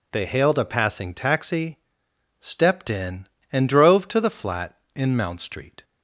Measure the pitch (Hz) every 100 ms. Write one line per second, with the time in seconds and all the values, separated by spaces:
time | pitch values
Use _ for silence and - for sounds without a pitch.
0 | _ 113 92 131 143 147 110 123 107 -
1 | 90 87 131 151 - 165 160 151 _ _
2 | _ _ _ _ - - 170 190 - 101
3 | 92 92 95 _ _ 135 131 139 156 196
4 | 185 226 - - 101 87 87 _ _ -
5 | 131 123 92 87 - 78 76 - _ _